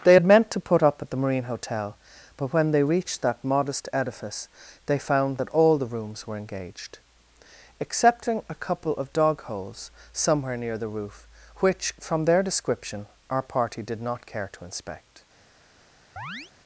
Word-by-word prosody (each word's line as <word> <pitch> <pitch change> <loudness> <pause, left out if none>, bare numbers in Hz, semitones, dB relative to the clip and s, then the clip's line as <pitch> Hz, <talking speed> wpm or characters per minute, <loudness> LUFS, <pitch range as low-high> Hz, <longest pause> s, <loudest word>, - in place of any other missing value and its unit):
They 180 0 +11
had 180 -1 +9
meant 215 +3 +9
to 200 - -2
put 170 -2 +3
up 145 -1 +4
at - - -9
the 130 - -5
Marine 130 -1 0
Hotel, 110 -3 -6 0.4
but 135 +1 -5
when 155 -1 +3
they 145 -1 +5
reached 170 +3 0
that 120 0 0
modest 140 +1 0
edifice 120 -5 -4 0.4
they 145 -1 +1
found 135 -1 +1
that 130 -1 -4
all 160 0 +6
the 130 -3 -4
rooms 110 -1 -8
were 110 - -7
engaged, 100 -4 -11 0.8
excepting 235 -2 +3
a 160 - -8
couple 170 -2 -3
of 135 0 -7
dog 155 -1 +2
holes 100 -4 -10 0.2
somewhere 130 - +1
near 115 -2 -5
the 115 -1 -6
roof, 105 - -10 0.3
which, 190 -1 +1
from 160 -2 -2
their 175 +3 +5
description, 105 - -2 0.2
our 130 0 0
party 120 -3 -3
did 115 +1 -8
not 120 0 -6
care 105 -5 -7
to - - -16
inspect. - - -12
135 Hz, 165 wpm, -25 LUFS, 115-160 Hz, 0.8 s, They